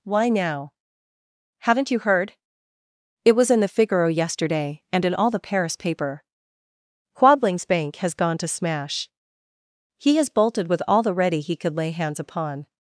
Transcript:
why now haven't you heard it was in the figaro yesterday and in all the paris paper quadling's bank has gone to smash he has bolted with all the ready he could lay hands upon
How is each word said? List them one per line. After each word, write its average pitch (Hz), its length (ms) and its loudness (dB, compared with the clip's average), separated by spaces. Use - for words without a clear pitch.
why 208 260 0
now 160 440 -2
haven't 240 320 0
you 240 80 0
heard 202 340 0
it 233 100 6
was 240 180 4
in 240 80 4
the 202 80 2
figaro 190 400 2
yesterday 156 720 -2
and 185 140 0
in 180 80 0
all 208 180 0
the 220 100 -4
paris 185 360 -4
paper 147 480 -6
quadling's 254 520 4
bank 160 320 -2
has 175 160 -4
gone 165 240 -2
to 165 100 -6
smash 151 600 -6
he 285 180 2
has 302 140 0
bolted 214 400 0
with 175 180 0
all 214 140 4
the 214 120 -2
ready 175 280 0
he 170 160 -6
could 160 180 -4
lay 160 160 -4
hands 156 280 -6
upon 151 460 -8